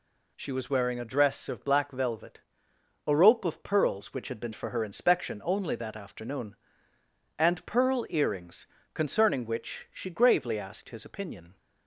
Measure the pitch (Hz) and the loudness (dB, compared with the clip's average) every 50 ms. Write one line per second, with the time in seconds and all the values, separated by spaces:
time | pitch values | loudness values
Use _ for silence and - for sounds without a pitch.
0 | _ _ _ _ _ _ _ - - - 131 131 120 - 139 131 123 123 123 120 | _ _ _ _ _ _ _ -10 -6 -4 -4 -4 -2 0 0 2 2 0 -2 -4
1 | 120 113 131 143 147 139 - 143 - - 127 110 _ 139 139 143 139 - 135 127 | -6 -2 2 4 4 4 4 0 0 0 -4 -4 _ 2 2 2 2 -2 -4 -2
2 | 131 123 113 101 107 110 _ - _ _ _ _ _ _ _ _ _ _ _ _ | -2 -2 -2 -4 -10 -16 _ -20 _ _ _ _ _ _ _ _ _ _ _ _
3 | _ - 147 147 175 214 247 233 - 175 - - _ - 202 202 165 117 98 98 | _ 2 6 8 8 8 8 6 -2 -4 -4 -4 _ 0 2 4 4 2 0 -2
4 | - - - 131 - - 123 107 120 113 110 - - 110 107 117 110 104 - - | -10 -6 -8 -6 -6 -6 -6 -4 -4 -6 -6 -6 -6 -4 -2 -2 -2 0 -2 0
5 | - 175 180 175 - - 113 104 - 156 190 208 196 165 123 104 117 110 - 110 | 2 2 2 2 0 -8 -8 -6 -2 0 0 0 0 -2 -4 -4 -4 -8 -8 -10
6 | 101 98 - - 113 117 143 139 117 104 98 _ _ _ _ _ _ _ _ _ | -12 -12 -12 -10 -8 -6 -4 -4 -6 -8 -10 _ _ _ _ _ _ _ _ _
7 | _ _ _ _ _ _ _ - 156 170 175 170 _ - - 240 262 262 262 254 | _ _ _ _ _ _ _ 2 2 2 2 0 _ -2 0 2 2 2 2 0
8 | 220 - 190 156 147 117 101 92 87 85 - - - _ _ _ _ _ _ - | -2 -2 0 2 2 2 0 -4 -8 -10 -10 -10 -10 _ _ _ _ _ _ -4
9 | 156 147 - 214 220 208 156 127 117 107 113 120 - - - - - _ _ - | -2 0 2 2 4 4 2 -2 -2 -2 -4 -4 -4 -8 -10 -10 -12 _ _ -10
10 | - 190 165 - 233 254 220 147 - 123 113 104 98 98 - - - - - 110 | -10 -8 0 2 4 4 4 2 0 -2 -2 -2 -4 -6 -8 -10 -10 -8 -10 -10
11 | - 117 - - 202 170 113 87 82 87 92 _ _ _ _ _ _ | -10 -8 -8 -8 -8 -6 -8 -12 -14 -18 -20 _ _ _ _ _ _